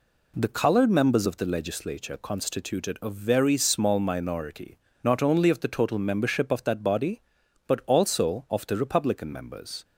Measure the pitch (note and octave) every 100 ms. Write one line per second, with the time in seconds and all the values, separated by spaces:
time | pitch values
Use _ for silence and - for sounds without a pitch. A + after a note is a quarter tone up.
0 | _ _ _ - A2+ - C#3+ G#3 C4 F3
1 | C3+ A#2+ G2+ - F#2 E2+ E2 - - D2
2 | - C#2 - G2 - G2+ - F#2+ F#2+ F2+
3 | A2 G2 G#2 B2+ C#3 C#3+ - - G#2 G2+
4 | G2 F2+ F2 E2+ D2+ - - - _ _
5 | A#2+ B2 C#3+ E3 E3+ D#3+ - - A#2 G#2+
6 | G2+ G2+ A#2 - - B2 - A2 G2+ G#2
7 | D3 A3+ _ _ _ _ _ C3 - C#3
8 | G3 - E2+ G2+ - G#2+ - G#2 - E3+
9 | B2+ - D2+ C2 B1 G#1 - - _